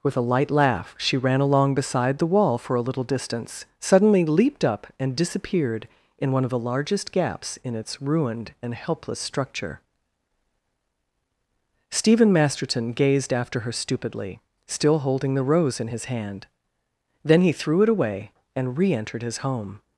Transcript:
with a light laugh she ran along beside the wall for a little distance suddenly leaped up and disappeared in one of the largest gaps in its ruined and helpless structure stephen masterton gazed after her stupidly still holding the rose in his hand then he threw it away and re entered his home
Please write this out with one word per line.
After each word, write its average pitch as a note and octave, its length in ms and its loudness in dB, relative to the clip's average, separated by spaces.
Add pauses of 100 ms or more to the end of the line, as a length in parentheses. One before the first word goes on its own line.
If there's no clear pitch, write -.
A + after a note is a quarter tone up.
with C#3 140 -2
a C3 40 0
light B2 280 0
laugh C#3 480 0
she - 200 -2
ran C3 240 2
along C#3 340 4
beside C3+ 420 -2
the E3 80 0
wall E3+ 320 2
for - 180 -4
a A#2+ 60 0
little B2+ 220 -4
distance A#2+ 640 -6 (140)
suddenly G3 460 6
leaped E3+ 400 2
up A2 220 -2 (120)
and C3+ 160 -2
disappeared C#3+ 720 -2 (300)
in C#3 140 -2
one C3 120 2
of B2+ 60 -2
the B2 100 -2
largest C3+ 520 -4
gaps - 520 -4
in A#2+ 120 -6
its - 260 -10
ruined C3+ 600 -2
and A#2+ 120 -8
helpless A2+ 460 -8
structure - 640 -8 (2000)
stephen A3 420 6
masterton C3+ 600 0
gazed C#3 400 2
after B2 280 -4
her A#2 100 -6
stupidly A2+ 680 -6 (260)
still D#3 340 0
holding C3+ 360 -2
the C3+ 80 0
rose D3 360 0
in A#2 100 -6
his A#2 180 -8
hand G#2 420 -8 (760)
then D#3+ 160 6
he F3+ 100 4
threw D#3 300 0
it G#3+ 80 4
away G#2+ 420 -2 (240)
and B2+ 220 -4
re F#3 160 2
entered A2 300 -4
his A#2 140 -6
home G#2+ 440 -6 (160)